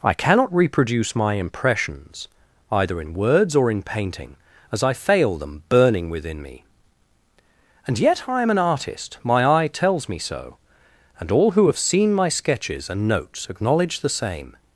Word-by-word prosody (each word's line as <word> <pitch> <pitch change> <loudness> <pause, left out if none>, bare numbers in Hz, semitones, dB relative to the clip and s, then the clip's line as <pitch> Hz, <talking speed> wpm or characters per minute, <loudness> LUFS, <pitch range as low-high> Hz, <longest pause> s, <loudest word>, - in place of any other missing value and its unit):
I - - +3
cannot 260 -6 +3
reproduce 135 - +1
my 105 -2 0
impressions 85 -6 -3 0.4
either 85 -3 -1
in 80 +1 -12
words 125 - +2
or 130 -4 +4
in 105 -3 -3
painting, 100 -5 -8 0.3
as - - -4
I 130 0 +2
fail 160 - +2
them 75 0 -13
burning 115 -7 +4
within 80 -2 -9
me. 70 -2 -18 1.2
And 130 - -3
yet 325 +7 +3
I 255 -1 -1
am 235 - +1
an 215 - +2
artist, 170 -6 -3
my 125 +1 +3
eye 155 +2 +4
tells 180 -1 -1
me - - -7
so, 60 - -9 0.6
and - - -9
all 220 - +4
who 210 0 +5
have - - +1
seen 205 +4 +2
my 190 -3 +1
sketches 150 - -3
and 100 +4 -3
notes 110 -4 -3
acknowledge 160 +9 -1
the - - -2
same. 65 -3 -5
125 Hz, 165 wpm, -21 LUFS, -, 1.2 s, who